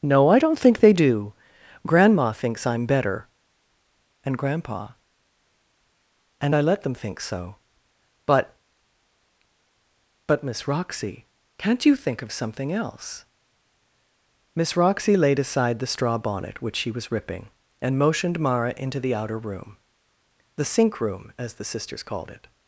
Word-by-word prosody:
"No, 140 0 +6
I 230 - +9
don't 320 0 +2
think 245 -4 +6
they 215 -2 +10
do. 120 - +2 0.5
Grandma 185 - +6
thinks 115 0 -5
I'm 120 -1 -1
better, 125 -7 -1 1.0
and 135 -1 -3
grandpa, 140 +6 -5 1.5
and 145 +1 +1
I 150 - +4
let 190 +7 +1
them 130 - -4
think 105 -5 -10
so; 90 +2 -8 0.7
but - - +2 1.7
but 150 -1 +1
Miss 125 -5 -6
Roxy, 155 +6 -5 0.3
can't 240 +6 0
you 290 -2 +7
think 130 - -5
of 115 -3 -12
something 125 +5 -6
else?" 470 - -7 1.3
Miss 165 +1 0
Roxy 195 +3 +4
laid 140 -5 +3
aside 120 -3 0
the 130 - -5
straw 115 -1 0
bonnet 105 -4 -7
which - - -5
she - - -2
was - - -8
ripping, - - -7 0.3
and 130 +1 -1
motioned 170 +4 +1
Mara 125 -4 0
into 135 +1 -6
the 130 -1 -1
outer 110 +1 -5
room, 105 -1 -12 0.8
the 150 - -3
sink 225 - +2
room, 100 -4 -6
as 120 -2 -9
the - - -12
sisters - - -7
called - - -9
it. - - -22
135 Hz, 145 wpm, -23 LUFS, 115-175 Hz, 1.7 s, they